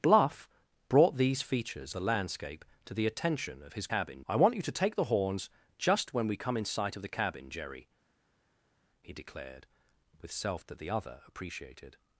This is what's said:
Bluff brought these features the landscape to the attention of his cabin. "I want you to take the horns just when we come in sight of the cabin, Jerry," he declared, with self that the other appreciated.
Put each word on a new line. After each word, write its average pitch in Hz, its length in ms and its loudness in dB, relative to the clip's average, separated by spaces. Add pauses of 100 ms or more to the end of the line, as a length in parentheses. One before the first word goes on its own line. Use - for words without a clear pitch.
Bluff 160 480 6 (400)
brought 143 280 8
these 131 260 2
features 110 500 -4
the 92 80 -4
landscape 92 640 -2 (220)
to - 80 -12
the 110 140 0
attention 110 560 -2
of 71 100 -16
his 104 180 -6
cabin. 69 360 -4
"I 104 100 0
want 233 180 6
you 202 60 -4
to - 100 -4
take 214 240 0
the 139 160 0
horns 98 380 0 (280)
just - 360 0
when 113 140 0
we 104 100 -2
come 123 180 -4
in 110 100 -2
sight 101 300 -4
of 101 60 -8
the - 160 -8
cabin, 73 320 -4
Jerry," 69 400 -12 (1120)
he - 120 -16
declared, 65 520 -12 (560)
with - 100 -14
self 92 360 -4
that 76 120 -14
the 78 100 -8
other 101 380 -6
appreciated. 69 680 -12 (240)